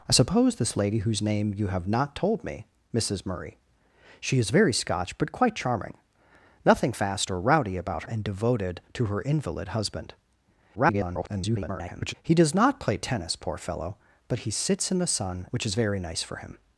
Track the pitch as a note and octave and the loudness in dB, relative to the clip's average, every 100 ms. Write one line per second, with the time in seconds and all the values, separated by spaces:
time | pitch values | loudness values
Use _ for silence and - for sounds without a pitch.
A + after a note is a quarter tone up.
0 | - - B2 G#3 B3+ A#3 A#2 - G2+ A2 | 4 4 6 4 4 2 -2 0 2 2
1 | G#2 G2+ G#2 G#2+ G#2 G2+ G2+ F2+ F2+ A2+ | 0 0 0 0 0 -2 -2 -2 0 0
2 | C#3+ - F#3+ A3+ E2 C#2+ - _ _ A#2 | 0 -2 -2 -2 -4 -10 -14 _ _ -4
3 | - G2 G2 E2+ D2+ - _ _ _ _ | -2 -4 -6 -8 -8 -14 _ _ _ _
4 | - - - C3 A2 C#3+ G3 G#2+ - F2+ | -20 -10 0 2 4 4 4 2 -2 -2
5 | F2+ - D3+ - B3 G#3+ B2+ A#2 - - | -4 -4 -4 2 0 2 -2 -2 -4 -14
6 | _ _ _ _ _ _ E3+ F3 C#3+ - | _ _ _ _ _ _ 4 6 4 0
7 | G2 G2 - F2+ G#2 D#3 A2 F#2 F2 D#2+ | -2 0 -2 0 4 4 2 -2 -4 -4
8 | - A2+ G#2 F#2+ A#2 B2 F#2 F2 _ - | -4 -4 -4 0 0 2 -2 -6 _ -4
9 | A2 G2+ C3 D#3 G#2 D#2 - A2+ G#2 E2 | -2 0 0 -2 -2 -6 -4 -4 -2 -6
10 | C#2+ - _ _ _ _ _ - D3 G2+ | -12 -20 _ _ _ _ _ 0 2 2
11 | F#2 F2+ - G2+ F#2+ A2 E2+ G2 F2 F#2 | -2 -4 -4 -4 0 -2 -2 -6 -6 -6
12 | - - - E3 D#3+ F3+ B3 C4+ - G2 | -8 -6 2 4 6 6 4 2 -2 -2
13 | - A#2+ F2 - - D#2 - D#2 E2 - | -2 -4 -4 -6 -6 -6 -6 -6 -8 -10
14 | _ _ _ B2 A2 - - F#3+ - F#3 | _ _ _ -6 -4 -4 -2 -2 0 0
15 | F3 - F#2+ F2+ F2+ A#2+ A2+ G2+ A2 G2+ | 0 -2 -2 -6 -6 -4 0 2 2 0
16 | E2+ D#2+ - - - - _ | -4 -6 -8 -10 -12 -16 _